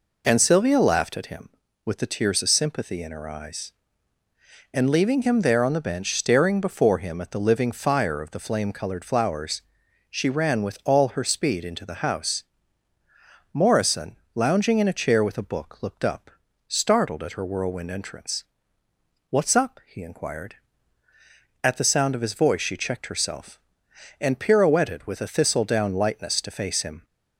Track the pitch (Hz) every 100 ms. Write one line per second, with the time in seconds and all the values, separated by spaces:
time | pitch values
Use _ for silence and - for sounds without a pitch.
0 | _ _ 139 117 - 175 247 285 139 85
1 | - - - 76 - _ _ _ - 104
2 | 127 - 107 95 - - 151 - - 90
3 | 82 78 76 76 76 - - _ _ _
4 | _ _ _ _ _ - _ 131 131 156
5 | 202 269 240 240 143 117 123 160 123 87
6 | 95 - - 123 180 196 190 - 117 90
7 | 87 82 90 104 104 113 123 - 143 139
8 | 98 73 78 98 - 110 104 - 98 92
9 | - 123 113 76 78 - _ _ _ _
10 | _ - 139 139 160 117 101 - - 139
11 | 131 - 120 - 160 90 87 85 - 85
12 | 147 85 - - _ _ _ _ _ _
13 | _ _ _ - _ 139 208 175 95 -
14 | 80 - _ 117 120 190 208 220 202 -
15 | - 113 104 104 101 85 71 - 101 _
16 | 110 73 _ _ _ _ _ - - 226
17 | 196 78 82 - 92 95 92 90 85 95
18 | - - - - _ _ _ _ _ _
19 | _ _ _ 131 - 240 262 _ _ -
20 | 85 - 76 78 98 - _ _ _ _
21 | _ _ _ _ _ _ 131 - - 151
22 | 135 127 117 - 151 92 - 90 - 123
23 | - 92 - 78 - - _ _ _ -
24 | - _ 139 131 - 214 185 160 135 82
25 | - 95 107 - 151 123 107 113 104 95
26 | 104 - - - - - 98 - 80 78
27 | _ _ _